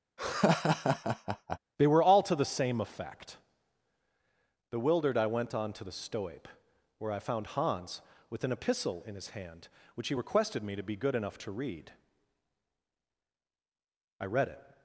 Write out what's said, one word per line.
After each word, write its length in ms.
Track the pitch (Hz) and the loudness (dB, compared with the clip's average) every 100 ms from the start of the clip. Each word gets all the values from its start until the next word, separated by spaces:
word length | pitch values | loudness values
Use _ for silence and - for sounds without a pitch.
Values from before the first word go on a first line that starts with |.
| _ - - - - 165 156 156 135 - - 110 - - - - _ - | _ -10 -6 4 4 6 4 2 2 0 -2 -6 -6 -8 -8 -10 _ 2
They 100 | 147 | 6
were 140 | 156 | 8
all 200 | 170 196 | 8 8
to 120 | 196 156 | 6 0
the 100 | 135 | 0
same 340 | - 127 117 | 0 0 0
effect. 580 | 101 - 95 - - - _ _ _ _ _ _ _ _ _ _ _ _ _ | -2 -6 -12 -12 -20 -20 _ _ _ _ _ _ _ _ _ _ _ _ _
Bewildered 480 | 120 127 170 147 117 | -2 2 2 4 2
I 80 | 110 | 2
went 280 | 117 117 | 0 -2
on 180 | 117 107 | -2 -4
to 100 | 98 | -6
the 100 | 95 | -10
stoep, 560 | - - 113 92 73 - - _ _ _ _ | -10 -6 -6 -6 -10 -20 -20 _ _ _ _
where 140 | 107 | -6
I 80 | 101 | -4
found 280 | - 117 104 | -4 -6 -4
Hans 540 | - 156 95 90 - - - _ | -2 -2 -2 -6 -16 -16 -20 _
with 140 | 113 | -6
an 80 | 127 | -4
epistle 520 | 120 - 247 139 87 110 | -2 -2 -2 -4 -6 -10
in 100 | |
his 160 | 101 - | -14 -12
hand 380 | 110 90 85 - _ - | -12 -12 -14 -20 _ -16
which 140 | - - | -10 -4
he 60 | |
requested 500 | 127 - 208 214 - | -4 2 2 2 -4
me 140 | 104 101 | -4 -6
to 60 | |
be 120 | 95 | -6
good 220 | 104 139 127 | -2 -2 -2
enough 200 | 101 - | -4 -6
to 120 | - | -10
read. 420 | 101 143 165 - - _ _ _ _ _ _ _ _ _ _ _ _ _ _ _ _ _ _ _ _ _ _ | -6 -6 -8 -14 -20 _ _ _ _ _ _ _ _ _ _ _ _ _ _ _ _ _ _ _ _ _ _
I 80 | 98 | -2
read 220 | 120 95 | 0 0
it. 260 | - - _ | -4 -20 _